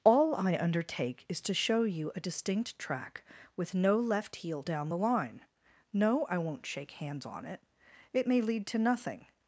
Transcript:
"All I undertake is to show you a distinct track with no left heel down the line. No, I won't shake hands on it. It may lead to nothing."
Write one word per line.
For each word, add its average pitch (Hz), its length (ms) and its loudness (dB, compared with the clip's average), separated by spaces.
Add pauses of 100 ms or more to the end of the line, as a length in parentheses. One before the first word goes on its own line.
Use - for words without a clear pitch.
"All 285 320 8
I 185 220 2
undertake 165 720 -2
is 175 120 -6
to - 120 -2
show 226 300 0
you 165 320 -2
a 185 40 -6
distinct 190 600 -4
track - 440 -8 (320)
with 175 200 -4
no 190 240 4
left 220 380 -2
heel 156 260 -6
down 151 280 -2
the 170 80 -2
line. 180 440 0 (520)
No, 220 360 4
I 180 80 0
won't 160 280 -4
shake - 260 -10
hands 143 340 -8
on - 200 -10
it. 165 160 -12 (500)
It 254 160 2
may 247 140 4
lead 220 260 -2
to 233 100 -2
nothing." 220 480 0 (220)